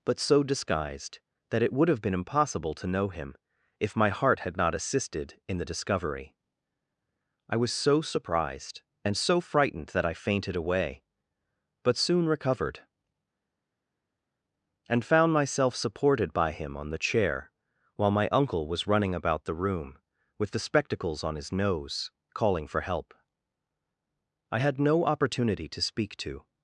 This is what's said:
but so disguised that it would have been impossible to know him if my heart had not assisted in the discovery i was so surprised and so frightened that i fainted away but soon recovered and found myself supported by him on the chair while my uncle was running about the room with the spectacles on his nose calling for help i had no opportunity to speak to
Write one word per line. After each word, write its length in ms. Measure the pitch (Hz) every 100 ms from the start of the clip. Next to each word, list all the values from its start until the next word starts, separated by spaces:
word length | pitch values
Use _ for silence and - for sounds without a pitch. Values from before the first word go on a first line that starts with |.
but 140 | - 123
so 240 | - 143
disguised 760 | 139 135 - 80 76 69 - - _ _ _
that 140 | 117
it 100 | 117
would 140 | 127 170
have 140 | 131
been 120 | 104
impossible 600 | 92 90 143 147 87 78
to 120 | 78 92
know 220 | 92 101
him 260 | 90 69 69 _ _ _ _
if 160 | 104
my 140 | 113 107
heart 320 | 98 135 113
had 160 | 92 87
not 180 | 85
assisted 640 | 82 - 135 - 80 71 - -
in 100 | 92
the 80 |
discovery 680 | 80 85 - 98 82 67 67 _ _ _ _ _ _ _ _ _ _ _ -
i 80 | 113
was 160 | 117
so 280 | - 147 151
surprised 800 | 156 156 - 82 73 67 - - _ _
and 140 | 101 101
so 240 | - 175
frightened 460 | - 151 139 78 -
that 180 | 92
i 80 | 82
fainted 420 | 82 - 101 98
away 480 | 90 82 92 78 69 _ _ _ _ _ _ _ _
but 140 | 123 120
soon 280 | - 175 165
recovered 540 | 156 131 131 69 - _ _ _ _ _ _ _ _ _ _ _ _ _ _ _ _ _ _ _ _ -
and 160 | 120
found 280 | - 160 165
myself 420 | 156 139 - 131
supported 580 | - 113 - 143 135 87
by 180 | 87 80
him 260 | 78 73 69
on 140 | 76
the 80 | 80
chair 520 | - 117 92 67 - _ _ _ _ -
while 140 | 104
my 180 | 104 104
uncle 360 | 127 139 85 78
was 200 | 85 -
running 280 | 104 98
about 300 | 87 85 78
the 100 | -
room 440 | 82 95 90 69 - _ _ _ _
with 120 | 104
the 80 | 113
spectacles 640 | - 151 143 104 87 76
on 120 | 82
his 160 | 76 78
nose 600 | 92 101 85 71 - - _ _
calling 340 | - 110 87 73
for 140 | 80
help 320 | 95 85 - _ _ _ _ _ _ _ _ _ _ _ _ _ _
i 80 | 117
had 200 | 143 135
no 260 | 147 165
opportunity 600 | 175 151 131 - 117 87 78
to 120 | -
speak 360 | - - 104 -
to 260 | 76 67 _ _